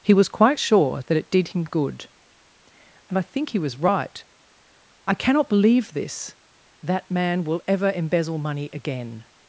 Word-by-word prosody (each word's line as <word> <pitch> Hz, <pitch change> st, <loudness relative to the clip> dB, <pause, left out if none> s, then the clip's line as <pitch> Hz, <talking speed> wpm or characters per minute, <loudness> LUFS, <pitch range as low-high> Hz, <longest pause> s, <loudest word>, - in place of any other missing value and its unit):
He 205 Hz, -, +6 dB
was 200 Hz, -1 st, +5 dB
quite 240 Hz, +7 st, +4 dB
sure 150 Hz, -11 st, +3 dB
that 165 Hz, -, +1 dB
it 155 Hz, -, -4 dB
did 185 Hz, -3 st, +2 dB
him 175 Hz, -2 st, -3 dB
good; 150 Hz, -, -4 dB, 1.0 s
and 190 Hz, -, -2 dB
I -, -, +2 dB
think 280 Hz, -, -5 dB
he 220 Hz, -, -1 dB
was 145 Hz, -8 st, -4 dB
right. 180 Hz, +6 st, -1 dB, 0.8 s
I -, -, +2 dB
cannot 280 Hz, +2 st, +2 dB
believe 220 Hz, +3 st, +4 dB
this -, -, -7 dB, 0.5 s
that 185 Hz, +1 st, -3 dB
man 180 Hz, 0 st, 0 dB
will 165 Hz, +2 st, -3 dB
ever 195 Hz, 0 st, +2 dB
embezzle 165 Hz, -2 st, -1 dB
money 145 Hz, -1 st, -5 dB
again. 120 Hz, -6 st, -8 dB
180 Hz, 165 wpm, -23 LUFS, 155-200 Hz, 1.0 s, He